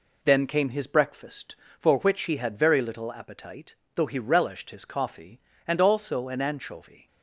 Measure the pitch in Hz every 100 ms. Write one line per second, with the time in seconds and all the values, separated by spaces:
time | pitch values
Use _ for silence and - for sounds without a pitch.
0 | _ _ - 139 135 151 139 135 127 156
1 | 139 - 110 - - - - _ 165 135
2 | 196 190 - 143 120 104 156 147 117 113
3 | 113 117 110 - 92 101 - _ _ -
4 | 151 131 110 170 127 95 - 101 - 143
5 | 127 - 85 113 _ _ - 170 190 214
6 | - 135 127 127 139 147 - 85 - -
7 | _ _